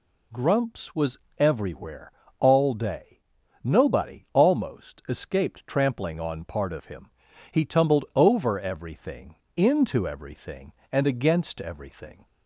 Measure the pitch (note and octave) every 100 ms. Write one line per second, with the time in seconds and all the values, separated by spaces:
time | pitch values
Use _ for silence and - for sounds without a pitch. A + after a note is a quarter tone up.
0 | _ _ _ A2+ C3+ A3 A#3 - - D3+
1 | C#3+ - _ _ - B2 C#3 - D#2+ D2+
2 | - _ _ _ C3 C3+ C#3 A2 A2 E2+
3 | - _ _ _ _ _ A#2 F#3 C#4 A#2+
4 | B1+ C#2 _ C3+ E3 D3 D2+ - - -
5 | - B2 - F#3 E3+ - - C#3+ C#3 -
6 | F#2 D#2+ E2 E2 E2+ G#2+ F#2+ D#2+ - C#2
7 | - _ _ - - - D3+ E3 D#3+ D3
8 | - - F3 A#3+ B2+ G2 F#2+ F2 E2+ D#2
9 | - D2+ D#2 - _ - G#3 D4+ C4 A#2+
10 | E2+ D2 C#2+ D2+ - C2+ C#2 _ _ C3+
11 | C#3 B2 D3 F3 E3 - E2+ C#2+ C#2+ -
12 | D2+ F#2+ _ _